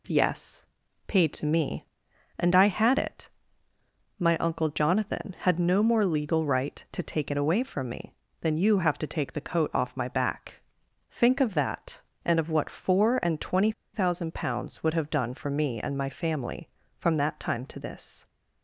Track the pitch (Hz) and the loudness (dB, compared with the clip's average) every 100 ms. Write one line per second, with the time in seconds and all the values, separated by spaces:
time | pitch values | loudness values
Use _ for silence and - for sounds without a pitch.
0 | - 151 113 - - - _ _ _ _ | 0 2 2 0 -12 -18 _ _ _ _
1 | - 190 160 - 151 165 143 156 _ _ | 0 2 2 0 0 2 0 -4 _ _
2 | _ _ _ - 175 185 202 - 226 262 | _ _ _ -2 4 6 4 4 2 2
3 | - - - _ _ _ _ _ _ _ | -2 -8 -20 _ _ _ _ _ _ _
4 | _ _ 170 165 165 160 160 - 151 196 | _ _ 0 2 -2 0 -2 0 2 2
5 | 208 - - - 185 165 170 190 226 226 | 0 -6 -6 -2 0 2 2 2 2 2
6 | 196 151 147 160 151 127 139 - - - | 2 0 0 0 2 0 0 -8 -10 -8
7 | - 160 143 143 143 196 254 - 127 76 | -2 -4 -2 0 2 0 0 -4 -4 -6
8 | - _ _ _ 160 156 202 202 165 - | -10 _ _ _ -2 2 2 4 2 0
9 | 147 - 135 - - 170 156 - 127 - | -4 -2 -4 -6 -2 -2 0 0 -2 -4
10 | 127 131 123 - - - _ _ _ _ | -4 0 -2 -2 -14 -20 _ _ _ _
11 | _ - 240 254 247 165 123 - - - | _ 2 2 4 2 2 0 -4 -12 -20
12 | _ _ - 165 156 156 - - - 185 | _ _ 0 0 2 0 0 -6 0 2
13 | 220 254 170 160 - 185 214 - _ - | 4 2 0 -2 0 2 2 0 _ -2
14 | 180 175 165 - 147 117 117 - 160 160 | 0 0 -4 -4 -4 -2 -6 -2 0 0
15 | 147 147 120 131 143 143 147 113 135 139 | 0 -2 -2 -4 -4 0 -2 -2 -4 -2
16 | 139 - 165 156 113 65 - _ _ _ | -4 -4 -2 -2 -4 -6 -12 _ _ _
17 | 175 156 147 - - 117 127 143 131 - | 0 0 0 -2 -6 -4 -6 -8 -10 -10
18 | - - - _ _ _ | -16 -18 -20 _ _ _